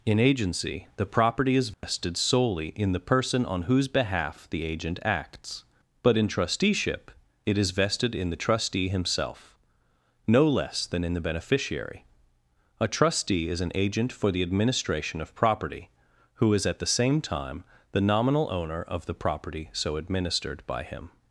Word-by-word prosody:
In 110 Hz, -1 st, +3 dB
agency 115 Hz, -8 st, +2 dB
the -, -, 0 dB
property 115 Hz, +4 st, +3 dB
is 130 Hz, -3 st, +2 dB
vested 90 Hz, -3 st, -5 dB
solely 95 Hz, -4 st, +2 dB
in 100 Hz, -3 st, -1 dB
the 90 Hz, -, -3 dB
person 130 Hz, -1 st, +2 dB
on 90 Hz, -2 st, -3 dB
whose 135 Hz, +4 st, +3 dB
behalf 95 Hz, -, -1 dB
the 80 Hz, -1 st, -4 dB
agent 80 Hz, +2 st, -4 dB
acts, -, -, -4 dB, 0.4 s
but 120 Hz, -2 st, +6 dB
in 110 Hz, -1 st, +4 dB
trusteeship 105 Hz, -, 0 dB, 0.4 s
it 105 Hz, -1 st, +2 dB
is 100 Hz, -3 st, +2 dB
vested 100 Hz, +5 st, +1 dB
in 90 Hz, -4 st, -3 dB
the 85 Hz, -, -4 dB
trustee 110 Hz, -4 st, 0 dB
himself, 95 Hz, -3 st, -2 dB, 0.7 s
no 130 Hz, +8 st, +7 dB
less 140 Hz, -, 0 dB
than 85 Hz, 0 st, -3 dB
in 85 Hz, +1 st, -3 dB
the 90 Hz, -, -2 dB
beneficiary. 80 Hz, -, -3 dB, 0.7 s
A -, -, +2 dB
trustee 105 Hz, -, +2 dB
is 90 Hz, 0 st, -3 dB
an 85 Hz, -2 st, -3 dB
agent 105 Hz, +6 st, 0 dB
for 105 Hz, -4 st, 0 dB
the 90 Hz, -1 st, 0 dB
administration 105 Hz, +8 st, 0 dB
of -, -, -9 dB
property, -, -, 0 dB, 0.4 s
who 110 Hz, -2 st, +3 dB
is 100 Hz, -1 st, +2 dB
at 85 Hz, -3 st, -1 dB
the 90 Hz, -, -6 dB
same 130 Hz, -, +4 dB
time 70 Hz, -, -6 dB, 0.3 s
the 100 Hz, -, +1 dB
nominal 125 Hz, +10 st, +3 dB
owner 85 Hz, -2 st, -4 dB
of -, -, -7 dB
the -, -, -5 dB
property 80 Hz, 0 st, -5 dB
so 75 Hz, -, -2 dB
administered 90 Hz, +2 st, -2 dB
by -, -, -5 dB
him. -, -, -12 dB
100 Hz, 165 wpm, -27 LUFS, 85-125 Hz, 0.7 s, no